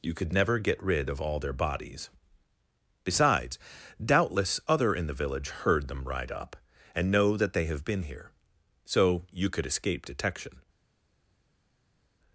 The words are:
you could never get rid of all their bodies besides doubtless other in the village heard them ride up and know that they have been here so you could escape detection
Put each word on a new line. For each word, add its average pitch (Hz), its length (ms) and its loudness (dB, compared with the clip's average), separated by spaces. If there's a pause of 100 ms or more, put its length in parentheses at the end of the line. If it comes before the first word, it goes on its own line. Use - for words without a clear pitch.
you 85 120 -4
could 82 200 -2
never 104 260 2
get 104 220 0
rid 82 280 0
of 71 120 -4
all 76 180 -2
their 71 140 -4
bodies 67 560 -4 (920)
besides 87 540 2 (460)
doubtless 117 640 2
other 135 260 4
in 85 140 -2
the 73 60 -4
village 69 360 -4
heard 76 380 2
them 67 160 -6
ride 64 280 -6
up - 240 -10 (380)
and 92 180 0
know 104 260 4
that 98 160 0
they 82 120 0
have 78 200 -4
been 98 180 -2
here 64 280 -12 (540)
so 90 460 4
you 92 180 0
could 85 160 -2
escape - 400 -4
detection - 580 -6 (1700)